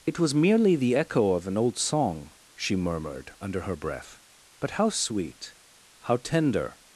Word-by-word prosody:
"It 160 Hz, +1 st, -3 dB
was 165 Hz, -4 st, +3 dB
merely 190 Hz, +5 st, +6 dB
the 125 Hz, -5 st, +2 dB
echo 105 Hz, -, +2 dB
of 90 Hz, +1 st, -3 dB
an 95 Hz, +2 st, -2 dB
old 120 Hz, +1 st, +1 dB
song," 95 Hz, -, 0 dB, 0.2 s
she -, -, -1 dB
murmured, 85 Hz, -5 st, -5 dB
under 95 Hz, -1 st, -6 dB
her 90 Hz, +1 st, -5 dB
breath. 75 Hz, -, -9 dB, 0.4 s
"But -, -, -4 dB
how 215 Hz, +2 st, +2 dB
sweet! 105 Hz, -, -3 dB, 0.5 s
How 120 Hz, -, 0 dB
tender!" 150 Hz, +2 st, -1 dB
120 Hz, 165 wpm, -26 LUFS, -, 0.5 s, merely